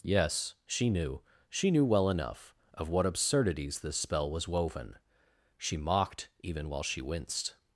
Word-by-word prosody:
Yes, - - +2
she 120 - +1
knew, 80 -10 -1 0.3
she 195 - +2
knew 150 -6 +6
well 100 -6 +5
enough, 85 -9 -4 0.2
of 80 0 -6
what 90 +2 +3
absurdities 90 - +2
this - - -4
spell 75 -1 0
was 80 +1 -3
woven; 85 -2 -3 0.6
she - - -2
mocked, 95 +5 0
even 75 -3 -6
while 70 -1 -4
she 70 - -2
winced. 80 0 -3
85 Hz, 155 wpm, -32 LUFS, 75-95 Hz, 0.6 s, knew